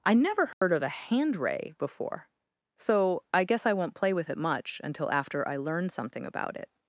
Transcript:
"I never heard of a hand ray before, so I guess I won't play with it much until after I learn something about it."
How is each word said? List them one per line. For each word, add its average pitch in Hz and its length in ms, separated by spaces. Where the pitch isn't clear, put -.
"I 196 120
never 370 320
heard 185 240
of 151 120
a 139 60
hand 262 480
ray 135 420
before, - 520
so 190 460
I 185 100
guess 226 220
I 214 80
won't 180 220
play 196 180
with 165 160
it - 80
much 156 440
until 147 300
after 143 340
I 139 120
learn 165 320
something 123 360
about - 300
it." - 140